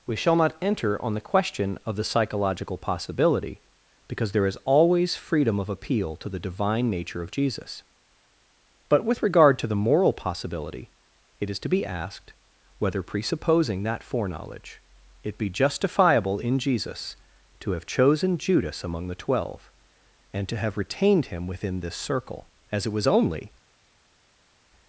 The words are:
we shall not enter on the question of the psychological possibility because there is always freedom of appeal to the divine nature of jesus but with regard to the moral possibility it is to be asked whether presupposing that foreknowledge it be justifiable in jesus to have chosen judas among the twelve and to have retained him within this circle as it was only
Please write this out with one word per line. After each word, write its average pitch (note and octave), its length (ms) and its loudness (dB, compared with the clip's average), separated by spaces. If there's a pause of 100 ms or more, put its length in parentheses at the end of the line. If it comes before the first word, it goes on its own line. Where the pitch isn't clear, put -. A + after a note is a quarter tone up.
we A#2 100 -2
shall E3 200 4
not D#3+ 260 2
enter F3 400 0
on A2 120 -2
the G#2+ 80 -2
question G2+ 640 0
of A2 100 -4
the G#2 80 -4
psychological G2+ 760 0
possibility F#2 840 -2 (460)
because A2+ 240 -2
there G2+ 160 4
is F#2+ 100 -2
always E3+ 580 4
freedom A#2+ 440 2
of G2 100 -4
appeal F#2+ 480 -2
to - 120 -8
the F#2+ 100 -6
divine G#2 500 0
nature F2 320 -4
of E2+ 80 -6
jesus - 540 -4 (1040)
but - 160 4
with A#3+ 160 0
regard D#3+ 380 6
to - 80 -2
the G#2+ 80 0
moral C3 360 4
possibility E2 800 -6 (500)
it G2+ 120 -4
is G2 80 -6
to - 100 -8
be F#3+ 160 0
asked F2+ 480 -8 (460)
whether F#2+ 240 0
presupposing C3+ 800 0
that A2 180 -4
foreknowledge - 800 -6 (400)
it G#2+ 160 -6
be G2+ 140 -2
justifiable C3 880 2
in A#2+ 180 0
jesus - 580 -4 (440)
to G2 140 -2
have E2+ 120 -4
chosen D3+ 540 2
judas B2 440 0
among E2+ 220 -6
the F2+ 80 -6
twelve - 580 -4 (600)
and G2 160 -4
to - 80 -4
have G#2+ 220 -2
retained F#3+ 480 2
him F2 180 -6
within F#2 360 -4
this E2+ 140 -6
circle - 540 -6 (240)
as G#2 140 -2
it G#2+ 60 -2
was G#2 120 -2
only C#3+ 460 2 (1400)